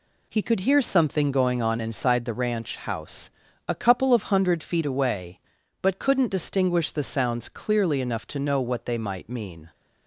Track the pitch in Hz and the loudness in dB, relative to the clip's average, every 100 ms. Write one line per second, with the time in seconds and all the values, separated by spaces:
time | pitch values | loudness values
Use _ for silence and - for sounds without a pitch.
0 | _ _ _ 220 - 214 196 285 - 180 | _ _ _ -4 0 0 4 2 4 2
1 | 156 - 143 135 127 123 113 113 113 113 | 2 2 2 2 2 2 0 0 -4 -2
2 | 135 123 120 110 123 117 113 - - 90 | 0 2 0 -2 -2 -2 -6 -10 -6 -6
3 | 78 - - _ _ _ - 170 - 240 | -6 -14 -16 _ _ _ -8 0 4 4
4 | 269 233 - 196 185 170 - 170 151 131 | 4 2 2 2 2 0 0 -2 0 0
5 | 131 101 90 - _ _ _ _ 190 185 | 0 0 -6 -14 _ _ _ _ -2 0
6 | - 269 240 185 - 196 185 175 160 - | 0 2 2 -2 -2 0 2 2 0 -4
7 | 135 143 123 120 - - - 214 185 143 | -2 -2 0 -2 -6 -10 -2 0 2 0
8 | 127 113 - 139 143 139 123 123 - 117 | 0 -4 -4 -4 0 0 0 -2 -2 -2
9 | 107 95 - 123 101 82 80 _ _ _ | -2 -6 -6 -6 -6 -8 -16 _ _ _